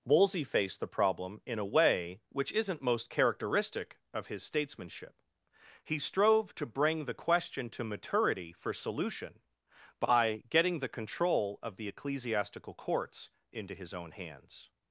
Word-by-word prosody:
Wolsey 195 -5 +5
faced 100 -7 0
the - - -3
problem 95 +2 0
in 115 -4 -3
a 105 - -2
way 95 - +4
which 140 0 -2
isn't 200 -7 0
most 120 -3 0
characteristic - - +1
of - - -5
his - - -6
statesmanship. 145 - -5 0.6
He 155 -1 -2
strove 215 +6 +4
to - - -3
bring 150 +5 +1
the - - -3
question 170 -7 0
to - - -5
maturity 100 -5 0
for 85 - -5
solution - - -4 0.6
by 115 -3 +4
getting 165 +2 +4
the 130 - -2
control 110 - -1
of 110 -4 -7
the 105 0 -7
ecclesiastical 120 -2 -4
courts - - -4 0.2
into 100 -3 -7
his 90 -1 -11
own 85 -2 -8
hands. 80 -7 -13
120 Hz, 145 wpm, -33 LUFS, 100-155 Hz, 0.6 s, Wolsey